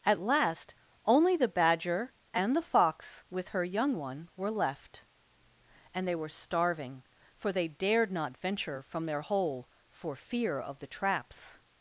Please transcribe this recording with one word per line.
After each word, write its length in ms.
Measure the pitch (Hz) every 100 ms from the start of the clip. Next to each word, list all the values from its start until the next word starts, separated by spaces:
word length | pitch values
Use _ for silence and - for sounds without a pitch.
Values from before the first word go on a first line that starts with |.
At 140 | - 202
last, 560 | 196 294 202 165 - - _ _
only 300 | - 269 349
the 120 | 349 233
badger 640 | - 165 165 175 175 254 _ _
and 220 | 175 196
the 60 | 294
fox, 640 | - 233 170 - - - -
with 200 | 185 180
her 140 | 196
young 320 | 180 196 285 208
one, 340 | 139 135 170 -
were 140 | 196
left, 540 | 214 151 139 - - _ _ _ _ _ _ _ - -
and 140 | 185 185
they 80 |
were 140 | 170 156
starving, 760 | - - 175 175 160 131 131 _ _ -
for 160 | _ 208
they 160 | 185 165
dared 440 | 147 190 226 220
not 260 | 185 156 151
venture 460 | 180 202 - 135
from 220 | - 165
their 160 | 160 147
hole 500 | 151 202 175 131 - _ _
for 260 | - 170
fear 440 | 135 - 240 220 139
of 200 | 120 135
the 80 | 135
traps. 720 | - 196 175 - - - - _ _